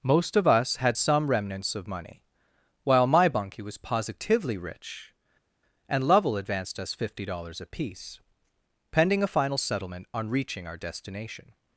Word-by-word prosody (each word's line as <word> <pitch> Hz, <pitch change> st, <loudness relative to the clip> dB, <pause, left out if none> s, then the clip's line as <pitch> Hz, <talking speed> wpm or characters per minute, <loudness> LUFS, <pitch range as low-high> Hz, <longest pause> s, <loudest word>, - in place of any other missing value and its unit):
Most 155 Hz, +9 st, +3 dB
of 205 Hz, -5 st, +4 dB
us 115 Hz, +4 st, +5 dB
had 125 Hz, -3 st, +2 dB
some 150 Hz, +5 st, +3 dB
remnants 100 Hz, -6 st, -1 dB
of -, -, -8 dB
money, -, -, -10 dB, 0.6 s
while 130 Hz, -2 st, +6 dB
my 165 Hz, +7 st, +7 dB
bunkie 105 Hz, -, -3 dB
was 105 Hz, 0 st, -10 dB
positively 120 Hz, -, -1 dB
rich, 90 Hz, -3 st, -11 dB, 0.8 s
and 135 Hz, 0 st, 0 dB
Lovell 185 Hz, -, +5 dB
advanced 100 Hz, -2 st, -5 dB
us -, -, -5 dB
fifty 100 Hz, -, -6 dB
dollars 85 Hz, -3 st, -8 dB
apiece, -, -, -9 dB, 0.7 s
pending 185 Hz, +6 st, +4 dB
a 200 Hz, -, 0 dB
final 140 Hz, 0 st, +1 dB
settlement 95 Hz, -7 st, -3 dB
on 110 Hz, -2 st, -4 dB
reaching 125 Hz, -7 st, -3 dB
our 80 Hz, 0 st, -10 dB
destination. 100 Hz, +6 st, -10 dB
115 Hz, 150 wpm, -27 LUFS, 100-140 Hz, 0.8 s, my